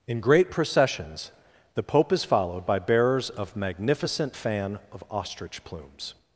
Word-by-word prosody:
In 120 -1 -4
great 150 - +5
processions 130 - 0 0.4
the - - -2
Pope 155 +6 +2
is 185 - +2
followed 90 0 0
by 100 0 +1
bearers 120 +6 +2
of 100 -1 -9
magnificent 130 - -2
fan 105 -2 -4
of - - -15
ostrich - - -8
plumes. 70 -3 -12
115 Hz, 140 wpm, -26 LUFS, 95-140 Hz, 0.4 s, great